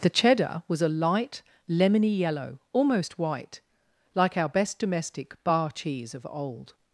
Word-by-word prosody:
The 180 - +5
Cheddar 200 -4 +4
was 170 -3 -2
a 165 - +4
light, 165 +9 0 0.3
lemony 200 +5 +4
yellow, 150 -6 -3
almost 250 - +1
white, 155 -4 -5 0.5
like 185 0 +3
our 165 -3 +1
best 195 +5 0
domestic 165 -9 -4
"bar 165 -2 +2
cheese" 130 -7 -7
of 130 - -12
old. 140 - -9
170 Hz, 145 wpm, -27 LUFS, 150-195 Hz, 0.5 s, The